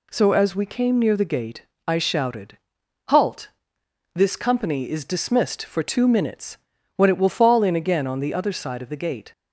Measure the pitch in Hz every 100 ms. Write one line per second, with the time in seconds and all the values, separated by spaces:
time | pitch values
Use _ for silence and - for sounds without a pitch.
0 | _ - 202 196 196 180 202 - 247 247
1 | 226 208 196 131 113 - _ _ - 165
2 | - 160 127 117 101 - _ _ _ _
3 | - 285 156 - - _ _ _ _ _
4 | _ 170 190 - 247 247 170 139 127 156
5 | - 180 - 247 165 - - - 156 -
6 | 247 226 139 - - - _ _ _ -
7 | 190 180 190 - 233 240 202 170 160 170
8 | 131 131 143 170 196 - 139 123 123 143
9 | 170 120 - _ _